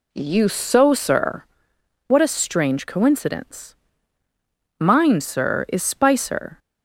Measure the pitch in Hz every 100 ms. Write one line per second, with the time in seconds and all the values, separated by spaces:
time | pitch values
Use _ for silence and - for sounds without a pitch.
0 | _ - 143 196 208 - - 240 285 269
1 | - 135 - - _ _ _ _ _ _
2 | _ 277 311 - - 170 143 135 - 185
3 | 247 294 - - - - - _ _ _
4 | _ _ _ _ _ _ _ _ 165 254
5 | 330 175 - - 131 - - 185 - -
6 | 277 262 - - - - _ _